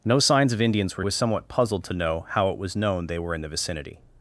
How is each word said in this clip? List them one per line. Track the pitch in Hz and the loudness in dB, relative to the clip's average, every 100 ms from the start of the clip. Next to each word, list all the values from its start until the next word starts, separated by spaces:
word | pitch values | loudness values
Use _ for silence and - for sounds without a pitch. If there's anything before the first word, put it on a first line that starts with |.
No | 110 135 | 4 4
signs | - 139 139 | 6 4 4
of | 110 | 2
Indians | 117 107 98 - | 2 2 0 -2
were | |
was | 95 | -4
somewhat | - 117 104 - | 0 0 0 -2
puzzled | - 117 98 | 0 2 0
to | - | -4
know | 90 82 82 - | -2 -2 -2 -2
how | 107 98 | 0 0
it | - | 0
was | 95 104 | -6 -2
known | 104 90 85 | 0 -2 -4
they | 85 | -6
were | 85 | -4
in | 82 | -6
the | 78 | -6
vicinity. | 76 - 78 67 - - _ | -6 -6 -8 -10 -16 -20 _